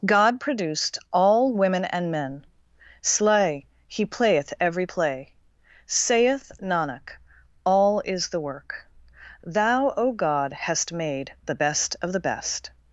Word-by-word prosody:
God 210 Hz, +4 st, +5 dB
produced 185 Hz, -, -2 dB, 0.2 s
all 215 Hz, +8 st, +5 dB
women 190 Hz, -3 st, +1 dB
and 175 Hz, -1 st, -3 dB
men; 140 Hz, -2 st, -6 dB, 0.6 s
slay 200 Hz, -9 st, +3 dB, 0.2 s
He 210 Hz, -, -3 dB
playeth 205 Hz, -9 st, +1 dB
every 180 Hz, +1 st, 0 dB
play. 150 Hz, -7 st, -3 dB, 0.5 s
Saith 250 Hz, +3 st, +2 dB
Nanak, 165 Hz, -9 st, -4 dB, 0.5 s
all 200 Hz, +2 st, +4 dB
is 185 Hz, -2 st, -2 dB
the 175 Hz, -, -4 dB
work 140 Hz, -4 st, -10 dB, 0.6 s
Thou, 235 Hz, +9 st, +2 dB
O 245 Hz, +4 st, +1 dB
God, 145 Hz, -, -1 dB
hast 165 Hz, +2 st, -2 dB
made 150 Hz, -5 st, -5 dB
the -, -, -3 dB
best 150 Hz, 0 st, +1 dB
of 175 Hz, +1 st, -4 dB
the 195 Hz, -, -1 dB
best. 155 Hz, -, -4 dB
180 Hz, 125 wpm, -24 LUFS, 155-210 Hz, 0.6 s, God